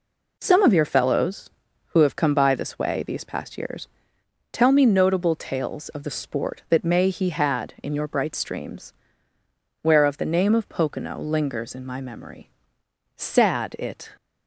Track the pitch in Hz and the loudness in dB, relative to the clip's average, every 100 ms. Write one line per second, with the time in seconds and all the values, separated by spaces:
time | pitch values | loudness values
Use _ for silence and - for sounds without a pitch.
0 | _ _ _ _ - 370 370 180 147 135 | _ _ _ _ 2 4 6 4 4 2
1 | 127 92 147 196 - _ _ _ _ 170 | 4 2 0 -4 -18 _ _ _ _ 4
2 | 147 - 151 143 139 135 - - - 87 | 4 2 0 4 2 2 -4 -4 -2 -2
3 | - 143 - 69 - - - - - _ | -4 -8 -6 -8 -8 -10 -8 -10 -14 _
4 | _ _ _ _ _ - 247 277 262 190 | _ _ _ _ _ 2 4 6 4 4
5 | 185 185 175 160 - 135 131 135 - 147 | 2 2 0 -2 -4 -4 -4 -8 -10 -10
6 | 143 - - 143 - - _ 160 170 175 | -8 -10 -6 -4 -4 -8 _ 0 2 2
7 | 190 185 185 156 147 127 98 - 143 147 | 0 0 -4 0 0 0 -6 -10 -6 -4
8 | 151 147 147 - - 85 73 - - _ | -4 -4 -4 -6 -8 -8 -8 -12 -16 _
9 | _ _ _ _ _ _ _ _ 160 156 | _ _ _ _ _ _ _ _ 2 4
10 | 147 139 156 170 202 226 - - 156 151 | 4 0 -2 0 2 0 -2 -2 -2 -2
11 | 156 73 151 156 147 127 117 131 127 131 | -8 -8 -2 -2 -2 -4 -8 -10 -10 -8
12 | 127 113 - - - _ _ _ _ _ | -10 -12 -14 -16 -20 _ _ _ _ _
13 | _ - - - 208 127 110 - 120 - | _ -14 0 2 4 2 -6 -6 -8 -8
14 | - - _ _ | -16 -20 _ _